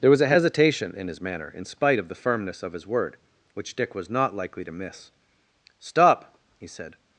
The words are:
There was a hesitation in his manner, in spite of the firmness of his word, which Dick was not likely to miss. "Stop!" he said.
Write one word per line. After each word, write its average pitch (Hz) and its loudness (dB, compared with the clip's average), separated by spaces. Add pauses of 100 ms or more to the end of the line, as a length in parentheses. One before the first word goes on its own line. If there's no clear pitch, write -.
There 131 6
was 139 8
a 143 4
hesitation 156 2
in 95 -10
his 80 -10
manner, 85 -10
in 90 -10
spite 139 0
of 87 -10
the 90 -10
firmness 107 -4
of 87 -8
his 87 -12
word, 101 -4 (360)
which - -10
Dick 120 -4
was 92 -8
not 123 -2
likely 92 -8
to 82 -12
miss. 87 -12 (680)
"Stop!" - 4 (200)
he - -16
said. 82 -14 (240)